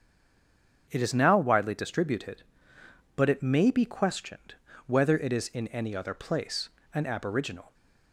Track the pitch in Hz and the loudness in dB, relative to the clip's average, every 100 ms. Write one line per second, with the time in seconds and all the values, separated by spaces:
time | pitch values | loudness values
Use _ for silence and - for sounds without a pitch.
0 | _ _ _ _ _ _ _ _ _ 135 | _ _ _ _ _ _ _ _ _ -4
1 | 120 123 143 202 123 107 104 104 98 - | 0 4 4 4 4 2 2 -6 -4 -2
2 | 165 107 - 98 _ _ _ - - - | -2 -2 -6 -14 _ _ _ -20 -20 -20
3 | _ - 139 139 131 139 226 254 233 - | _ 0 2 2 2 4 4 2 -2 0
4 | 185 - - - - - _ - - 127 | -2 -2 -14 -18 -20 -20 _ -20 0 2
5 | 143 156 135 120 - 127 110 120 113 95 | 4 2 2 -2 -4 -6 -6 -4 -6 -6
6 | 92 95 - 160 - - - _ _ 160 | -8 -10 -4 -4 -4 -8 -10 _ _ -6
7 | 147 110 104 110 143 90 - _ _ _ | -4 -4 -2 -4 -4 -10 -16 _ _ _
8 | _ | _